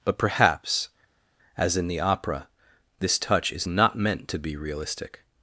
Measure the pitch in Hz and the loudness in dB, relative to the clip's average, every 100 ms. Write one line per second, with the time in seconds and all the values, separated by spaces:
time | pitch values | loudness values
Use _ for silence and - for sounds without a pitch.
0 | - - 104 - 104 76 - - - _ | -2 0 0 6 4 4 -4 -6 -6 _
1 | _ _ _ _ _ - 87 87 87 85 | _ _ _ _ _ -2 0 0 -2 0
2 | 92 95 - 71 - _ _ _ _ _ | 2 0 0 -6 -8 _ _ _ _ _
3 | 95 - - 95 - 87 90 90 110 113 | -2 -2 2 2 2 -4 -2 2 2 4
4 | 104 98 - 82 78 73 76 73 76 - | -2 -2 -6 -6 -4 -6 -6 -6 -6 -8
5 | - - _ _ | -10 -14 _ _